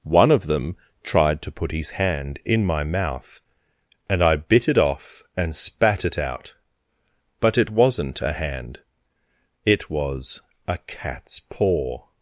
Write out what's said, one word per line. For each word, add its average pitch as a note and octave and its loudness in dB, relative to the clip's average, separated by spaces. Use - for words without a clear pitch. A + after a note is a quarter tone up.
One E2+ 6
of B2 2
them D2+ -4
tried D#2 2
to - -10
put D#2+ -6
his D#2 -6
hand C#2+ -4
in A2 0
my D#2 0
mouth D#2 -6
and F2+ 0
I E2 6
bit - 2
it C#3+ 2
off - 0
and E2 -4
spat - 0
it E2+ -2
out; C2 -8
but A2+ 2
it - 2
wasn't G#2+ 0
a C2+ -2
hand, C2+ -8
it G#2 2
was C#2 -4
a F2 -4
cat's - -10
paw. D2 -2